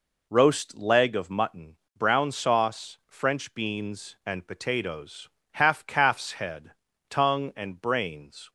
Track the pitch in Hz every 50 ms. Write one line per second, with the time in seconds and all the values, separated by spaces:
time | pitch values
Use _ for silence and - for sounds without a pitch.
0 | _ _ _ _ _ _ 107 117 135 151 143 - - _ - 107 104 107 117 120
1 | 127 123 110 104 87 87 95 101 110 - - 90 80 78 82 _ _ _ _ _
2 | 113 107 120 135 143 147 131 - - 131 117 113 113 110 110 - - - - _
3 | _ _ - - - 135 139 139 - - _ 117 110 107 104 104 104 101 104 98
4 | - - - _ _ 104 98 92 87 - 98 _ - 127 127 123 101 90 80 76
5 | 73 76 - - - _ _ _ _ _ _ - 147 156 151 - - - - 151
6 | 139 131 117 - - - - - 107 87 80 78 80 82 _ _ _ _ _ _
7 | _ _ - 143 139 139 139 139 139 139 - 107 101 98 92 87 - 120 127 123
8 | 104 85 78 76 73 71 _ - - -